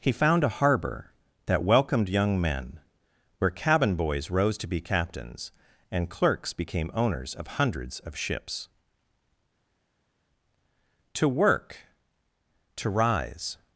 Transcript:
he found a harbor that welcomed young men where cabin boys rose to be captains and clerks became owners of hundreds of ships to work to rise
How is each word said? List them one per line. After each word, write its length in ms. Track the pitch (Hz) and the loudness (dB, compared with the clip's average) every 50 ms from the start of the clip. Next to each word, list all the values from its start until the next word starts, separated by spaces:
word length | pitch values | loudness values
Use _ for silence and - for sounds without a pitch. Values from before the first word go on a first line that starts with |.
he 100 | - 143 | 2 0
found 320 | 120 - 151 151 170 170 156 | 2 2 2 4 4 4 2
a 140 | 117 - | 0 0
harbor 540 | - 139 143 139 92 - - 55 - - - _ _ _ _ _ _ _ | 2 4 4 4 4 0 -4 -6 -8 -12 -16 _ _ _ _ _ _ _
that 180 | - 92 85 87 | 0 0 2 4
welcomed 460 | 92 110 131 139 - 147 120 104 92 | 6 6 6 6 4 0 0 0 2
young 320 | 92 101 101 104 101 92 | 2 2 2 2 2 2
men 380 | 87 80 69 67 64 64 71 78 _ _ _ _ _ _ _ _ _ _ _ | 2 0 -2 -4 -6 -10 -14 -16 _ _ _ _ _ _ _ _ _ _ _
where 140 | _ 95 92 | _ 0 0
cabin 420 | - - - 156 156 156 139 107 90 | 0 0 0 2 4 4 4 2 2
boys 380 | 80 82 78 73 71 71 90 | 0 0 0 -2 -2 -4 -2
rose 260 | 87 92 101 107 104 | 0 2 2 2 0
to 100 | - - | -4 -6
be 140 | 87 92 82 | -4 -4 -4
captains 720 | - - 101 87 82 - - - 57 58 60 - - - _ _ _ _ _ _ _ _ | -2 0 0 0 0 -2 -6 -10 -10 -10 -12 -14 -14 -16 _ _ _ _ _ _ _ _
and 180 | - 87 87 85 | -2 -2 -2 -2
clerks 440 | - - 180 160 101 - - - - | -2 0 2 2 2 0 -6 -10 -6
became 360 | - 85 - - 87 78 - - | -6 -6 -4 -2 -2 -2 -2 -2
owners 400 | 113 120 113 85 64 65 - - | 0 0 0 0 -4 -6 -10 -10
of 260 | - 85 - - - | -10 -12 -8 -2 -2
hundreds 380 | 143 123 80 67 62 64 - - | -2 0 -2 -4 -8 -8 -12 -10
of 180 | - 80 76 | -12 -10 -8
ships 500 | - - - 85 - - - - - - _ _ _ _ _ _ _ _ _ _ _ _ _ _ _ _ _ _ _ _ _ _ _ _ _ _ _ _ _ _ _ _ _ _ _ _ _ _ _ _ _ _ _ _ _ _ _ _ _ _ | -8 -6 -6 -6 -6 -6 -10 -12 -12 -12 _ _ _ _ _ _ _ _ _ _ _ _ _ _ _ _ _ _ _ _ _ _ _ _ _ _ _ _ _ _ _ _ _ _ _ _ _ _ _ _ _ _ _ _ _ _ _ _ _ _
to 120 | - 156 | 0 2
work 500 | 147 123 139 202 208 - - - _ - - - _ _ _ _ _ _ _ _ _ _ _ _ _ _ _ _ _ _ | 2 4 4 4 4 4 2 -2 _ -20 -20 -20 _ _ _ _ _ _ _ _ _ _ _ _ _ _ _ _ _ _
to 160 | - - 110 | -4 -4 0
rise 680 | 95 107 113 120 110 85 65 57 - - - - - _ _ _ _ | 2 2 4 4 2 0 -2 -4 -8 -10 -10 -10 -10 _ _ _ _